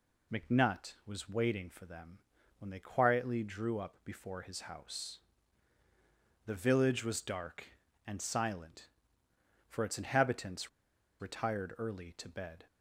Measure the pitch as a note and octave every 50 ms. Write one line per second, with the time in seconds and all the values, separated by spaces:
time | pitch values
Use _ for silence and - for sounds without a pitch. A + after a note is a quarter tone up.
0 | _ _ _ _ _ _ A2 A2 - - A#2+ B2+ C3 A2 F#2+ - - - - -
1 | _ G#2 G#2 F#2+ - - F#2+ A#2 A#2 A#2 A2 G2 F2+ F2 - - F#2+ E2+ E2+ E2
2 | E2 E2+ F2+ - _ _ _ _ _ _ _ _ G2+ G2 F#2+ F#2 - - - -
3 | B2+ A#2+ B2 B2 B2+ B2+ A#2+ A#2 A2 G#2 F#2 G2+ A2 A#2 A#2 G#2+ F#2+ F#2 - -
4 | _ - - - - G2 F#2 F#2 E2+ - F#2 - - - D#2+ D2+ C#2 - - -
5 | - - - - _ _ _ _ _ _ _ _ _ _ _ _ _ _ _ _
6 | _ _ _ _ _ _ _ _ _ A2 G#2 F2+ F2 B2+ C3 C3 C3 C3 B2 A#2
7 | A2+ A2+ A2 - - - G2+ F2+ F2 E2+ - - - - - _ _ _ _ _
8 | _ A2+ G2+ F#2+ - - - A#2 A2+ A2+ G2+ F2 D#2+ E2 - - - _ _ _
9 | _ _ _ _ _ _ _ _ _ _ _ _ _ _ - - A2 G2 - -
10 | F#2 - - C3+ C3+ B2+ A#2 - - G2 F2+ - - - _ _ _ _ _ _
11 | _ _ _ _ G2+ F#2+ - - - A2+ A2 G2+ F#2+ E2+ - - A2+ A2+ G#2 F#2
12 | F2 F2 - - - G2 - - F#2 E2+ E2 F2+ - _ _ _